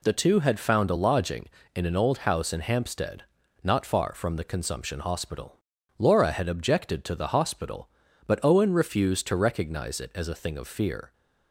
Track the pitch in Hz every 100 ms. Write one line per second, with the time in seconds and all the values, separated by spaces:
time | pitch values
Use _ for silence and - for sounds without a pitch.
0 | 110 104 165 202 143 107 - 107 98 85
1 | 101 139 92 60 - _ _ - 87 87
2 | 120 135 110 82 82 82 80 120 120 -
3 | - - - _ _ _ 90 123 - 98
4 | - - 87 82 - 92 - 65 - 71
5 | 85 90 - 69 - _ _ _ _ -
6 | 127 214 98 - 87 87 101 165 - 80
7 | - 80 76 131 170 - - 50 - _
8 | _ _ - 107 143 185 208 175 156 104
9 | 95 92 - 90 90 - 80 78 60 -
10 | 64 85 82 - 85 71 64 - 101 62
11 | - _ _ _ _